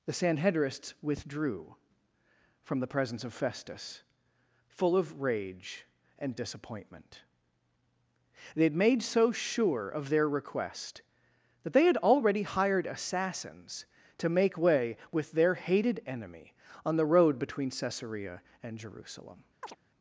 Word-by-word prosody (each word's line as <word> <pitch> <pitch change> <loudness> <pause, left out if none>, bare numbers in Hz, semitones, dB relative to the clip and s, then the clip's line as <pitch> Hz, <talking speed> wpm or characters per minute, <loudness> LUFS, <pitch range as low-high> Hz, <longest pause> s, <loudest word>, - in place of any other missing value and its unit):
The - - -4
Sanhedrists 155 -5 0
withdrew 150 -1 -5 0.9
from - - -3
the 130 - -3
presence 130 -2 -3
of 120 - -9
Festus - - -7 0.6
full 180 +8 +1
of 165 -7 -1
rage 95 - -5 0.3
and - - -5
disappointment. - - -12 1.3
They 160 - +1
had 160 -1 +4
made 225 +6 +4
so 230 0 +3
sure 225 +1 -1
of 145 -2 -7
their 150 -1 +3
request 145 -1 -6 0.6
that - - -8
they 275 +6 +8
had 355 - +6
already 215 -5 +4
hired 190 -2 +1
assassins 180 - -6 0.3
to 165 - 0
make 185 +1 +3
way 150 -9 +3 0.2
with 155 -1 -3
their 165 +3 +4
hated 210 +8 +1
enemy 100 -10 -12 0.3
on 155 +1 0
the 160 -1 +3
road 160 -5 +6
between 140 -1 -4
Caesarea 110 -8 -7 0.2
and 115 -2 -11
Jerusalem. 110 -3 -16
155 Hz, 125 wpm, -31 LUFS, 125-185 Hz, 1.3 s, they